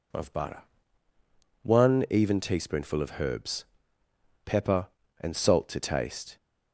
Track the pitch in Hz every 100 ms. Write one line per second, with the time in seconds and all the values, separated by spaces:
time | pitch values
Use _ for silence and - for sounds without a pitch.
0 | _ - 78 76 71 - _ _ _ _
1 | _ _ _ _ _ _ 101 117 127 131
2 | - 107 101 101 - 90 - 76 73 76
3 | 73 - 71 58 - - - _ _ _
4 | _ _ _ _ - 104 101 92 90 _
5 | _ _ 85 82 - 87 - - - 73
6 | 60 - - - _ _ _